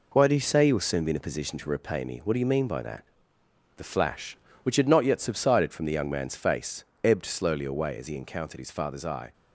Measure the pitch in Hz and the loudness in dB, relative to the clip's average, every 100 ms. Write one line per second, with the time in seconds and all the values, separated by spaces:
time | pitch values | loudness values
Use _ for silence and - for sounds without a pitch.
0 | _ 139 139 143 - 147 147 113 - 87 | _ 4 6 4 2 4 6 4 0 0
1 | 78 76 78 71 71 71 76 73 - 76 | 0 -2 -4 -6 -6 -8 -4 -6 -4 -6
2 | 64 62 85 123 123 135 127 76 57 53 | -6 -6 -4 -2 0 0 0 -4 -6 -12
3 | _ _ _ _ _ _ _ - - 98 | _ _ _ _ _ _ _ -18 -4 0
4 | 78 - - - _ - 135 131 135 156 | 0 -2 -14 -16 _ -4 0 2 6 6
5 | 131 127 - 107 139 120 78 - 78 76 | 6 0 -2 0 4 4 2 -2 -2 -2
6 | 73 71 65 - 95 67 - - _ _ | -2 -4 -4 -2 -2 -2 -4 -14 _ _
7 | 110 101 - - 87 78 69 71 76 58 | 2 2 0 -4 -2 -2 -4 -4 -4 -6
8 | 67 71 65 87 78 65 65 - 73 69 | -8 -10 -8 -8 -10 -10 -12 -6 -6 -6
9 | 80 65 60 _ _ | -8 -8 -10 _ _